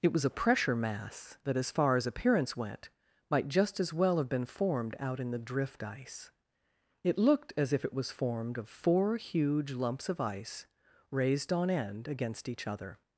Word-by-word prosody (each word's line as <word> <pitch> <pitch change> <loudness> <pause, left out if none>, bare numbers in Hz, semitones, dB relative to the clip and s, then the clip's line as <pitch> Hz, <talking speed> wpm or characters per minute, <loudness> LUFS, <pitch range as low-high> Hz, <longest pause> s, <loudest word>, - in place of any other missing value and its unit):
It 175 - +5
was 165 -4 +2
a 135 - +3
pressure 235 - +4
mass 110 -2 -5
that, 135 -2 0
as 130 +1 0
far 145 -5 +4
as 125 -1 +1
appearance 190 - +2
went, 115 -4 -7 0.4
might - - +2
just 195 +7 +2
as 175 -4 0
well 180 +1 +4
have 145 -5 0
been 125 -2 0
formed 125 - -1
out 130 -1 -4
in 125 -2 -3
the 120 0 -3
drift 135 +2 -4
ice. 115 +4 -11 0.7
It 180 +1 +2
looked 290 +6 +5
as 145 -2 +1
if 145 - +1
it - - -3
was 130 -2 -3
formed 120 -2 -3
of 115 -2 -7
four 190 +6 +3
huge 150 -8 0
lumps 125 +5 -3
of 185 - -2
ice 100 -2 -5 0.4
raised 135 +5 +1
on 175 +1 +2
end 115 - -2
against 130 -4 -5
each 120 - -6
other. 105 -1 -7
135 Hz, 190 wpm, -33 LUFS, 120-170 Hz, 0.7 s, It